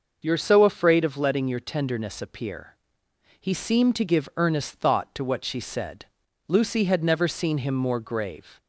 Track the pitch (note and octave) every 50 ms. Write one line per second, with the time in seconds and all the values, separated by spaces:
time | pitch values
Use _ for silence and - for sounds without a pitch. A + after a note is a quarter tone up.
0 | _ _ _ _ - D#3 E3 D#3 - - G#3 G#3 G#3 G3+ - - - E3+ E3 E3
1 | D#3+ D3+ C3 C#3+ C#3+ C#3 C3+ C#3 C3 C3 B2 A#2+ _ - - D3+ C#3+ B2+ B2 A2+
2 | A2 G2+ - - A2+ - - - B2 G#2 F2 D#2 D2+ - _ _ _ _ _ _
3 | _ _ _ _ _ _ _ _ _ F#3 F#3 - - - A3+ A#3+ B3 B3 A3+ -
4 | A3+ E3 E3+ D#3+ C#3 - _ - E3+ E3 D#3+ D3 - - - _ - D3 B2 G2+
5 | - _ _ - C#3 B2+ B2+ A2+ - - - B2+ - - - B2 G2+ D#2 D2 -
6 | - _ _ _ _ _ _ _ _ - D#3+ G#3+ A#3 - - A3+ G#3 F3 F#3+ F3
7 | D#3 E3 D#3+ D#3 F3 D#3+ - - - D#3+ D3+ C#3+ B2 C#3+ C3+ C3 B2+ B2+ B2 A#2+
8 | A2 - A#2 A2 G#2 F#2+ D#2+ D2 _ - - _ _